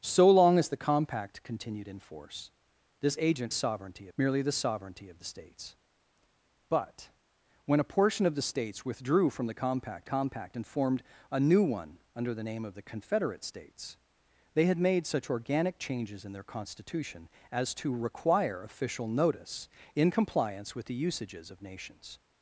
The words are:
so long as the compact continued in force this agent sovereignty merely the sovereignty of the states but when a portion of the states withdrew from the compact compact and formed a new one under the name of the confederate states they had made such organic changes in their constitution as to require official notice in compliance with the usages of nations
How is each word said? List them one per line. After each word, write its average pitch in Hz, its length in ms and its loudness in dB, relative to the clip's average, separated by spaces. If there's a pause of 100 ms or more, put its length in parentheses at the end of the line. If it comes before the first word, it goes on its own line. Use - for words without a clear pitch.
so 190 280 8
long 180 260 10
as 160 120 4
the - 80 -4
compact 143 640 -2
continued 107 440 -8
in 98 120 -12
force - 500 -16 (520)
this 143 180 2
agent 139 340 0
sovereignty 98 640 -4
merely 135 280 2
the 139 80 0
sovereignty 101 580 -4
of 82 80 -20
the 82 80 -20
states - 500 -16 (960)
but - 400 -4 (560)
when 147 140 4
a 147 120 -2
portion 202 360 4
of 156 80 2
the 143 80 -2
states 113 420 -6
withdrew 131 460 2
from 123 160 -4
the 113 80 -6
compact 127 540 -4
compact 135 520 -4
and 113 100 -6
formed 131 360 0 (300)
a 135 80 0
new 170 240 6
one 92 380 -4 (120)
under 120 200 -4
the 110 100 -6
name 110 220 -6
of 98 80 -10
the 101 80 -14
confederate 123 600 -4
states - 520 -14 (580)
they 160 120 6
had 180 120 4
made 180 280 2
such - 240 -2
organic 143 480 0
changes 107 480 -6
in 98 80 -10
their 98 100 -12
constitution 107 840 -8 (200)
as 127 260 -2
to 131 200 -2
require 120 680 0
official 117 460 -6
notice - 640 0 (260)
in 165 160 4
compliance 107 640 -2
with 120 120 -8
the 123 80 -6
usages 110 540 -6
of 95 140 -18
nations - 560 -16 (240)